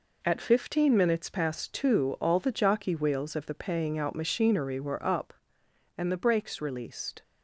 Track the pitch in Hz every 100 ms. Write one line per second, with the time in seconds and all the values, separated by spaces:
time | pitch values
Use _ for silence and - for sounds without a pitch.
0 | _ _ - 170 - 247 - 311 302 226
1 | 175 170 - 185 160 156 - - 277 208
2 | 135 - 170 180 262 - 202 214 - 160
3 | 151 135 151 156 - 151 - 170 156 156
4 | 147 - 160 - 226 196 135 131 143 139
5 | - 175 - - _ _ _ _ _ -
6 | 175 180 233 220 214 - 151 123 120 -
7 | - - _ _